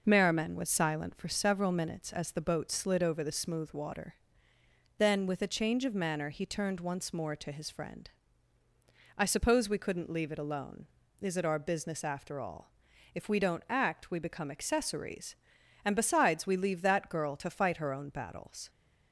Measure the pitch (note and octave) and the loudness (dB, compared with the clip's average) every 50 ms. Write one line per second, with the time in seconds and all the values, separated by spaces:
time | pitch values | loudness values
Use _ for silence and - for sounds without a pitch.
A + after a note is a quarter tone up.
0 | _ G#3+ G#3 G3+ F#3 F3 E3 D#3+ D#3+ E3+ F3 E3 F3 - - - E3 D#3 D#3 D#3 | _ 8 8 8 8 6 4 2 0 -2 -4 -6 -2 0 2 2 2 2 2 -2
1 | E3 - - - - E3 - - - G#3 G3+ F#3+ G3+ F#3 F3+ F3 E3 D#3+ - F#3+ | -4 -8 -8 -8 -8 -4 -4 2 2 2 2 4 2 2 2 2 0 -2 -4 -10
2 | - - - - E3 - - F3 D3+ - E3+ D#3+ - - - - - G3 F#3 F3 | -12 -6 -4 -4 -4 -4 -4 -2 0 2 2 2 0 -2 -4 -2 0 2 2 4
3 | F3 E3+ D#3+ D#3+ D3+ D3+ D3+ - - - E3 D#3+ D#3 - - C#3+ D3 D#3 - D#3+ | 4 2 2 0 -2 -2 -2 -4 -4 -2 -2 -4 -4 -6 -6 -6 -6 -6 -6 -8
4 | - - - _ _ _ _ _ _ _ _ _ _ _ _ _ _ _ _ - | -10 -12 -16 _ _ _ _ _ _ _ _ _ _ _ _ _ _ _ _ 4
5 | G#3 G#3 G3+ G3+ F#3+ F#3 F#3 - G3+ F#3 - - A3 A3 A#3 B3+ C4 C4+ G3+ G3 | 4 6 6 4 2 0 0 0 -2 -2 0 0 2 2 2 2 0 0 0 0
6 | E3+ D#3+ D#3 D3 D3 D3 C#3 - G3 - - - G3+ G3 F#3+ F3 E3+ F3 F3+ F#3 | 0 0 0 -2 -4 -6 -4 -6 -6 -4 -2 -2 -2 -2 -2 -2 -4 -4 -4 -4
7 | - - - E3+ D#3+ D3+ D3+ D3 - D3+ C#3 D3+ D3+ - - - - - A1 - | -6 -6 -4 -4 -4 -4 -6 -6 -8 -10 -10 -8 -10 -10 -8 -8 -10 -10 -12 -16
8 | - - _ _ _ _ _ _ _ _ _ _ _ _ _ _ _ _ _ _ | -18 -20 _ _ _ _ _ _ _ _ _ _ _ _ _ _ _ _ _ _
9 | - - - - G3+ F#3 - G#3 - A#3+ A#3 B3+ A3+ G3+ G#3 G3 - - F#3 F3 | -20 -18 0 0 2 2 4 4 6 6 6 6 6 2 -2 0 0 -2 -2 -2
10 | E3 - E3 E3 D#3+ C#3 D#3 D3+ D3 D3 D3 C#3+ C3 - G1+ - - - _ _ | -2 -2 -2 -2 -2 -2 -4 -6 -4 -4 -4 -4 -4 -8 -12 -16 -18 -20 _ _
11 | _ _ _ _ G3 G3 E3 F#3 E3+ D#3+ D#3 D#3 C#3+ - E3+ D#3 - E3+ D#3+ - | _ _ _ _ -6 -2 -2 0 0 2 0 0 0 -2 -2 -2 -2 -6 -6 -4
12 | - D3+ C#3 C#3+ - - D3 C#3 A#2+ F#2 D#2+ - - _ _ _ _ _ _ - | -4 -4 -4 -6 -8 -8 -8 -6 -6 -6 -8 -10 -16 _ _ _ _ _ _ -20
13 | - - _ F3 - - G#3 G#3 G3 F#3 E3+ - - - A3+ C4+ B3+ F3+ - - | -20 -10 _ -8 -2 0 2 4 4 2 2 0 -4 -2 0 2 2 0 0 -4
14 | - - F3+ E3+ D#3 E3+ - - D#3+ C#3+ D3 - - - D#4 D#4 - - - D3 | -8 -6 -6 -4 -4 -6 -6 -6 -6 -6 -6 -8 -4 -2 0 0 0 -2 -6 -6
15 | - - - - - - - _ _ _ _ _ _ _ - - - G#3 G3+ G#3+ | -6 -8 -10 -10 -12 -16 -16 _ _ _ _ _ _ _ -20 -4 -2 0 0 2
16 | A3+ - F4 D#4+ C#4 F#3 D#3+ D#3+ - F#3+ F#3+ F#3 F#3+ G3+ F#3+ E3+ F3 G3 F#3+ G3+ | 2 4 4 6 6 6 4 2 0 0 0 2 2 -2 -2 2 4 4 4 4
17 | - - - E3 D3+ D3 C#3+ - - F3+ - - G3+ F3+ D#3+ - D#3 C#3+ C3+ C#3 | 2 -2 -2 -2 -2 -2 -4 -4 -6 -8 0 2 2 2 2 0 -2 -2 -2 -4
18 | C#3+ C#3+ - D3 A#2+ E2+ - - - - - - - - _ _ _ _ _ _ | -6 -8 -8 -8 -8 -8 -10 -12 -14 -14 -14 -14 -14 -16 _ _ _ _ _ _
19 | _ _ | _ _